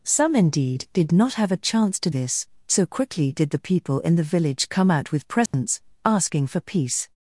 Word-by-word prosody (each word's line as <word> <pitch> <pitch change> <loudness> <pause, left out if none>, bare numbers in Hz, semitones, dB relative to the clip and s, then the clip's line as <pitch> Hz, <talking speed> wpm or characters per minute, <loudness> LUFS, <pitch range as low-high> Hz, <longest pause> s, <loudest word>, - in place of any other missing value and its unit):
Some 305 +1 +3
indeed 145 - +1
did 175 -5 +1
not 225 +9 +4
have 210 -3 -1
a 185 - +1
chance 215 +1 +1
to 180 - -1
this, 130 -4 -2 0.2
so 195 - +4
quickly 170 - -3
did 150 +1 -1
the 150 - -3
people 160 -5 -1
in 170 +1 +2
the 165 -3 -1
village 150 -6 0
come 190 -1 +3
out 155 -1 -1
with 150 -2 -3
presents, 210 - 0 0.2
asking 165 -10 +1
for 180 - -4
peace. 140 - -2
170 Hz, 200 wpm, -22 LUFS, 145-200 Hz, 0.2 s, not